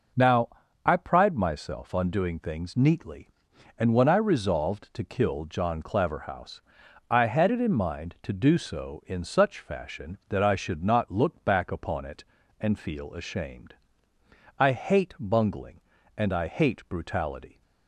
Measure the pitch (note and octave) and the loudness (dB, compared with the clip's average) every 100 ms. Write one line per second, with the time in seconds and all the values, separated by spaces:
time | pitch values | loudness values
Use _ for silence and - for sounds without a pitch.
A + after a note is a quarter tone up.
0 | _ B2+ B2+ B2 A#2 - _ _ - F3 | _ 2 4 4 0 -10 _ _ 0 0
1 | - F3 G#3 C#3 F2 D2 - A#1+ - F#2 | 2 4 4 2 -2 -2 -8 -10 -4 -2
2 | F#2 G2 F2+ E2 E2+ D#2 F2 A#2+ C#3 E3 | 0 0 -2 -4 -8 -8 -4 4 4 4
3 | - C#2+ - _ _ _ - - A#2 A2+ | -4 -16 -18 _ _ _ -20 0 4 6
4 | C3 F#3+ A3 D3 G2 D#2+ D#2 G2+ - - | 6 4 4 2 2 0 0 -4 -10 -10
5 | F#2+ - G2+ C#2+ D#2+ - F2 E2 - G#2+ | -8 0 0 0 -6 -4 -2 -4 -2 0
6 | F2 D2 - B1+ - - _ _ - - | 0 -4 -10 -12 -14 -20 _ _ -20 -20
7 | _ A#2+ A#2 C3+ F#3+ A#3+ A#3+ C#3 F2 C#2+ | _ 2 2 2 2 2 0 0 0 -4
8 | E2+ - - F#2+ C3+ E3+ - D#2 C2+ D2 | -10 -10 -8 0 2 2 -2 -10 -10 -12
9 | - F#2 F2 - G#3 - - C2 - - | -8 -8 -2 2 2 0 -12 -12 -10 -14
10 | C#2+ F#2+ _ G2 G2+ G2 - E2 F#2 A#2+ | -12 -14 _ 2 2 2 -4 -4 0 0
11 | - F#2+ D#3 _ - F#2+ E2+ F2 - D2+ | 0 0 0 _ 0 0 0 -8 -6 -6
12 | C#2 - - _ _ _ G#2+ G2+ - D2 | -8 -16 -20 _ _ _ -2 -2 -4 -8
13 | C#2+ D2+ - G2+ C#2+ A#1+ - - _ _ | -10 -12 -8 -8 -8 -12 -20 -20 _ _
14 | _ _ _ _ - _ C3+ B2+ - G3 | _ _ _ _ -20 _ 0 0 0 0
15 | F3+ - G2+ A2+ G#2+ F2 B1 - _ _ | 0 -8 0 2 2 -2 -12 -20 _ _
16 | _ - G#2 F2+ D#2+ - D3 F2 - E2+ | _ -4 -2 -2 -4 0 0 0 -10 -10
17 | - F#2+ D#2+ C2 - _ _ _ | -6 -4 -4 -8 -16 _ _ _